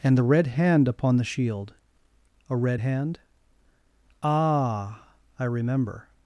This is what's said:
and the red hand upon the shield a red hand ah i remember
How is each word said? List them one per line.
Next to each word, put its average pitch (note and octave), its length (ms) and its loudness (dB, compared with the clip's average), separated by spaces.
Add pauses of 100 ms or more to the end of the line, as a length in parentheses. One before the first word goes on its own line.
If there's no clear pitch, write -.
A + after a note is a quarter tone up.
and C3 140 4
the B2+ 60 2
red D3 240 2
hand D3+ 400 2
upon B2+ 300 0
the B2 60 2
shield G#2+ 500 -6 (760)
a C3+ 60 -4
red B2 260 -2
hand C3+ 400 -4 (1040)
ah C#3 760 0 (380)
i C3 60 -4
remember A#2+ 640 -2 (160)